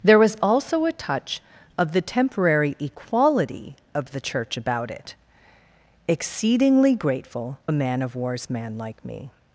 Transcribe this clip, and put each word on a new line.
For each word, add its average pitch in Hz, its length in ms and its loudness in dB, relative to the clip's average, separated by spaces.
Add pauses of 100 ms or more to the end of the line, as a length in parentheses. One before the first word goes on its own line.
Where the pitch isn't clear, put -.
There 214 160 8
was 220 220 4
also 285 440 0
a 330 60 0
touch - 500 -6 (360)
of 170 140 0
the 180 100 0
temporary 170 800 0
equality 214 960 -2 (160)
of 139 200 -4
the 139 60 -8
Church - 380 -6
about 120 320 -4
it, - 260 -14 (920)
exceedingly 262 880 4
grateful 131 680 -4
a - 60 -2
man 131 300 0
of 127 140 -6
war's 127 340 -6
man 113 280 -6
like 113 280 -10
me. 117 260 -12 (240)